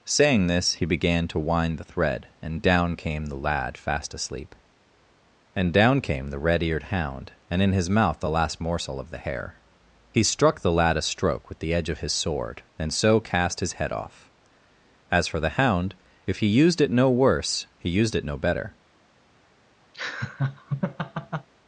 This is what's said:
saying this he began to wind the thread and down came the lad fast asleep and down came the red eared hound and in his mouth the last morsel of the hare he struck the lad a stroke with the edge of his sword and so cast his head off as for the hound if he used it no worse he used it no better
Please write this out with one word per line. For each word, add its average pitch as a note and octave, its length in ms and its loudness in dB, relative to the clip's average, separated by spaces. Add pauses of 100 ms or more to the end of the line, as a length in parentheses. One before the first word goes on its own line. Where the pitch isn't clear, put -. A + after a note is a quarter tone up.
saying C3 420 4
this F2 280 0
he - 100 -2
began E2+ 420 2
to - 120 -4
wind E2 380 0
the - 60 -12
thread D2 440 -2 (140)
and D#2+ 200 -6
down F2 340 4
came D2+ 320 -6
the C#2+ 100 -8
lad C#2 400 -4
fast - 380 -4
asleep - 400 -10 (1000)
and F2+ 160 2
down A#2 300 4
came C#2 300 -4
the C#2+ 80 -6
red E2 240 2
eared D#2+ 220 -2
hound C#2+ 480 -4 (180)
and F2+ 100 0
in G2 120 4
his F2+ 160 0
mouth G2+ 320 2
the D#2 80 -2
last D#2+ 320 -2
morsel E2 380 -4
of C2 120 -12
the B1+ 60 -12
hare - 440 -8 (480)
he A#2 140 2
struck - 380 2
the F2+ 100 2
lad E2 240 4
a D#2 60 0
stroke - 480 -4
with - 100 -14
the D#2+ 140 -2
edge E2 160 0
of D#2 100 -6
his - 140 -4
sword C2 500 -4 (160)
and D#2 140 -2
so A2 260 4
cast F2 400 -2
his F2+ 140 -4
head D2 180 -4
off - 400 -10 (800)
as F2 160 2
for E2 140 -4
the D#2 140 -2
hound G2+ 400 2 (320)
if - 140 -4
he A2 60 2
used D3 320 4
it D3 120 4
no B2 180 4
worse B2 580 2 (100)
he - 120 -6
used G#2+ 260 2
it - 100 0
no D2 120 -6
better E2+ 400 -2 (3000)